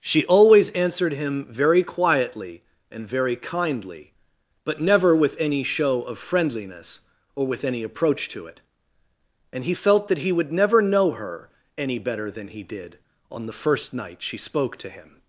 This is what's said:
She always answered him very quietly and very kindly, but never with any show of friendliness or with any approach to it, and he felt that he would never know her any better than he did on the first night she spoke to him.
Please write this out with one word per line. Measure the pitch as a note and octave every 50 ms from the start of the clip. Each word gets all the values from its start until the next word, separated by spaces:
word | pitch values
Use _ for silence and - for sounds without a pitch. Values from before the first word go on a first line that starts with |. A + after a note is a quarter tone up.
She | - - - D#3 -
always | - F3+ G3+ G#3+ A3 G#3+ G#3 - -
answered | - F3+ F3+ F3+ F3 - F#3 E3 C#3+
him | C#3 D3+ C#3+ C#3 C#3 C#3
very | - A2+ A#2 C#3+ D#3 E3+ F3+ F3
quietly | - - - F3+ E3+ D#3 C3+ B2 A#2+ - A2+ G2 F2+ E2+ E2+ _ _ _ _ _ _
and | - A2+ A2+
very | G2+ A#2+ C3 C3 B2+ A#2+
kindly, | B2 - - E3+ F3 F3 D#3+ C#3 A#2 F#2+ F#2 E2+ D#2 D2+ _ _ _ _ _ _ _ _ _ _ _ _
but | D3 D3+ -
never | D#3 F3+ G3+ G3 F3+ F3+ E3
with | D#3+ D#3 C#3 - -
any | D#3+ D3+ C#3+ C#3 B2+
show | - - - D3+ C#3 C3 B2
of | A#2+ B2 A#2
friendliness | - - - F3+ F3+ E3+ D3+ A#2 A2 G2+ F#2+ F2+ E2+ - - - - _ _ _ _ _ _ _
or | C#3 C#3
with | C3 B2+ A#2 -
any | C3 B2 A#2 A2+
approach | A2 - - E3 D#3 C#3 - - -
to | - A2 E2+
it, | D#2+ E2 - _ _ _ _ _ _ _ _ _ _ _ _ _ _ _ _ _ _ -
and | C3 B2+
he | E3 F3+
felt | - - G3+ G3+ G#3 G3+
that | - F#3
he | D3 C#3+ F#3+
would | F3+ E3+ E3 C#3
never | D#3+ F3+ G3+ G3 A3+ A3+
know | G#3 G3 G3 G3 G3 E3+
her | A#2+ G2+ A2 F#2 E2+ E2 - _ _ _ _ _ _
any | - C#3+ C3 B2+ A2+
better | G2 A#2+ A2+ G#2+ G#2+ G#2
than | G2 A2 G2+ G2
he | G#2+ G#2+ F#2+
did | - A2+ G2 F2+ E2+ D#2+ _ _ _ _ _ _ _
on | - A#2+ A2
the | A2
first | - - - D3+ D3 - - - -
night | B2 G#2 F2+ F2 _
she | - - - G2+
spoke | - - - D3+ C#3 A#2+ - -
to | - F#2+
him. | - F2+ D#2+ - _ _ _